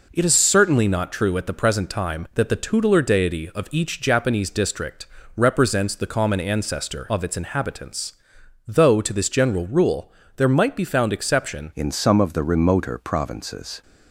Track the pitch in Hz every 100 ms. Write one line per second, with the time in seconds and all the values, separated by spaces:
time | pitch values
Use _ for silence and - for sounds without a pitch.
0 | _ - 175 - - 196 190 135 107 90
1 | 90 - 101 90 90 92 117 107 90 -
2 | 90 80 87 - 110 107 - 220 214 190
3 | 123 101 90 82 80 - - 156 170 -
4 | - 117 127 113 92 - 98 - 78 -
5 | - - - - 123 - 120 101 101 -
6 | - 113 110 98 87 107 104 71 - 71
7 | - 104 90 - 85 139 113 - 65 -
8 | - _ _ - - _ - 110 156 107
9 | 104 104 95 - 131 92 87 147 151 69
10 | - _ _ - 135 135 247 240 180 135
11 | 113 101 - 139 - 73 78 - 73 -
12 | 107 104 92 80 76 85 85 95 80 60
13 | - 80 73 55 - 50 50 - _ _
14 | _